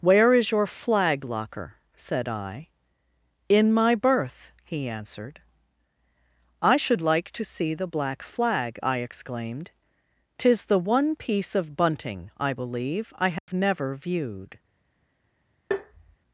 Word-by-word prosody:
"Where 205 +7 +8
is 240 -4 +5
your 210 -2 +3
flag 190 - +1
locker?" 110 -4 -7 0.2
said 125 -1 -4
I. 110 - -7 0.8
"In 215 +2 +6
my 225 +1 +5
berth," 235 - +1
he 145 -7 -5
answered. 110 +3 -10 1.2
"I - - +6
should 250 - +2
like 160 +1 +2
to 220 - -6
see 160 -5 -3
the 185 - -4
black 145 -6 -4
flag," 220 - -1
I 130 -1 0
exclaimed: 120 +4 -8 0.7
"'tis 245 -4 +4
the 200 -2 +4
one 260 - +2
piece 205 -9 -3
of 170 -8 -2
bunting, 125 - -1
I 140 0 0
believe, 125 - -5
I 185 - +4
have 190 +1 -7
never 185 -8 0
viewed." 135 - -6
165 Hz, 125 wpm, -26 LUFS, 125-210 Hz, 1.2 s, Where